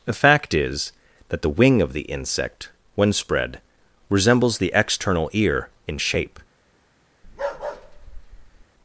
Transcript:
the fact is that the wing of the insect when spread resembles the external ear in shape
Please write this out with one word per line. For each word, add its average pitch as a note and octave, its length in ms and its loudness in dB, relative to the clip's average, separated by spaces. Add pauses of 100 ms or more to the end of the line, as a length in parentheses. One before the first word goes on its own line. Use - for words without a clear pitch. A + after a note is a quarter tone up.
the A#2+ 80 -4
fact D3 400 4
is C#2+ 400 -2 (360)
that - 140 -4
the D#2+ 60 2
wing A#2 320 4
of C#2 120 0
the C#2+ 80 -6
insect - 680 -8 (260)
when G#2 180 4
spread B1+ 460 -4 (500)
resembles A2+ 480 4
the F2+ 160 0
external F2 580 0
ear E2 380 0 (180)
in D2+ 100 -8
shape - 420 -4 (2500)